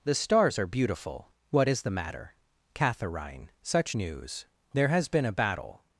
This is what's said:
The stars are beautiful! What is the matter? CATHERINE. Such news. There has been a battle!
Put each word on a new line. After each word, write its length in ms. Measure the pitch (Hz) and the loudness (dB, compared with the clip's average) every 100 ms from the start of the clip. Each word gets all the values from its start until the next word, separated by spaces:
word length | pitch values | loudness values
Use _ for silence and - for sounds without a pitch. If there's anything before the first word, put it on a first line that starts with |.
The 120 | 147 | 0
stars 420 | 143 - 220 180 - | -2 4 6 6 2
are 80 | |
beautiful! 600 | 92 117 117 87 - 67 - _ _ | -2 0 0 0 -6 -10 -14 _ _
What 160 | 147 131 | 4 4
is 160 | 135 | 2
the 80 | 110 | -2
matter? 420 | 92 80 - - _ _ _ _ | -4 -4 -8 -14 _ _ _ _
CATHERINE. 760 | - 139 117 95 82 73 67 - _ | -2 -2 0 -6 -6 -10 -14 -18 _
Such 360 | - 170 - | -2 0 0
news. 500 | 117 90 73 - - - _ _ | -4 -4 -6 -10 -14 -16 _ _
There 140 | 139 139 | 0 2
has 200 | 175 165 | 2 2
been 160 | 156 | 0
a 80 | 123 | 0
battle! 540 | 104 107 87 52 - _ | 0 0 -2 -8 -16 _